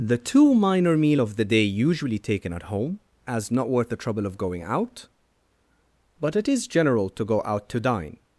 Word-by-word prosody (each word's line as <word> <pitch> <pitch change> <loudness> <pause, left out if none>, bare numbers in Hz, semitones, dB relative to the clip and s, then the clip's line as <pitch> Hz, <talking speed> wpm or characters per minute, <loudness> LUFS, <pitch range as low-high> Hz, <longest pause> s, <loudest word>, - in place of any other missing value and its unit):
The 120 +2 +1
two 275 - +6
minor 185 -6 +4
meal 150 -3 +4
of 105 -4 -1
the 110 - +1
day 110 +1 +4
usually 120 - 0
taken 95 -4 -4
at 85 +4 -12
home, 135 - -4 0.3
as 115 -2 -5
not 130 +2 0
worth 120 -3 0
the 115 - -5
trouble 110 -3 -4
of 95 0 -8
going 90 -3 -5
out; 220 - -5 1.1
but 150 +8 -1
it 210 - -1
is 255 -3 +1
general 135 - +2
to 115 - -6
go 110 -2 0
out 105 -1 -4
to 120 -2 -4
dine. 110 - -3
120 Hz, 200 wpm, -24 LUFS, 105-165 Hz, 1.1 s, two